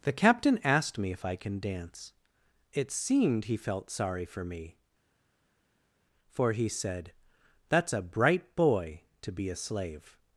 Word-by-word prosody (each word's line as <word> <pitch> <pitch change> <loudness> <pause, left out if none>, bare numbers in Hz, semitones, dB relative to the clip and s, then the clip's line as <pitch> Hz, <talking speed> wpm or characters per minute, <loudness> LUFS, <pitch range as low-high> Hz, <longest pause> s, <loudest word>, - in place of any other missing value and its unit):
The 140 - 0
captain 240 +4 +6
asked 145 +1 +3
me 100 -3 -3
if 90 - -11
I 90 -1 -3
can 100 +1 -7
dance. 95 -3 -8 0.6
It 140 -2 -2
seemed 215 - +2
he 115 0 -2
felt 100 -3 -6
sorry 90 -2 -3
for 90 +2 -9
me, 85 -2 -11 1.5
for 115 - +1
he 110 0 -1
said: 90 -4 -5 0.6
"That's 170 +1 +3
a 115 - 0
bright 145 - +2
boy 85 - +2 0.2
to - - -8
be 95 0 -6
a 90 - -6
slave." 90 -5 -7
105 Hz, 150 wpm, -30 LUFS, 90-145 Hz, 1.5 s, captain